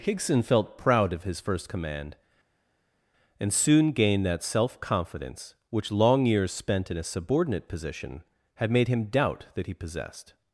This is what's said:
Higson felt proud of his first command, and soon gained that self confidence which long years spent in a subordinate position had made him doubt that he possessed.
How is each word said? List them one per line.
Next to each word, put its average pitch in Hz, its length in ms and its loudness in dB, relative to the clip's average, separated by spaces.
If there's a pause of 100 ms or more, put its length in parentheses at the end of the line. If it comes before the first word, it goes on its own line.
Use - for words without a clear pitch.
Higson 123 420 0
felt 110 360 2
proud 110 340 4
of 82 100 -8
his 90 160 -6
first - 300 -4
command, 76 480 -8 (1300)
and 104 120 -2
soon 156 380 4
gained 104 340 2
that 87 180 -2
self - 360 -2
confidence 82 760 -6 (140)
which 107 220 -4
long 120 340 4
years 104 280 2
spent 95 360 -2
in 87 80 -4
a 82 60 -6
subordinate 117 640 -2
position 71 560 -10 (320)
had 110 160 -2
made 123 160 4
him 117 180 0
doubt 107 500 -2
that 92 120 -6
he 95 80 -8
possessed. 80 600 -12 (200)